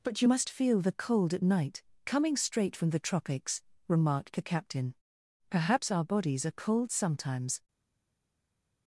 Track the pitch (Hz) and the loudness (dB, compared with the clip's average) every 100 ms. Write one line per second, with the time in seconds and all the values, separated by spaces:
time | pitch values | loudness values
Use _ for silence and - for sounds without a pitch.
0 | - 214 240 254 - - 262 214 180 - | -4 2 4 4 -2 0 2 4 2 -2
1 | - 233 170 180 180 190 139 - _ - | 0 2 2 2 2 2 0 -6 _ -16
2 | - 277 311 277 - 233 196 - 170 156 | -2 0 2 0 -2 0 -2 0 0 0
3 | - 170 - 135 - - - - - 165 | -2 -4 -2 -6 -4 -8 -10 -20 0 2
4 | 156 139 - - - 165 - 135 127 - | 2 0 -4 -8 -4 -4 -4 -4 -4 -8
5 | _ _ _ _ _ 180 165 254 - 180 | _ _ _ _ _ 0 2 0 2 -2
6 | 156 208 170 135 160 - - 226 240 - | 0 0 0 -2 -4 -4 -2 0 0 -2
7 | 185 143 135 127 127 - _ _ _ _ | 0 0 -2 -4 -4 -8 _ _ _ _
8 | _ _ _ _ _ _ _ _ _ | _ _ _ _ _ _ _ _ _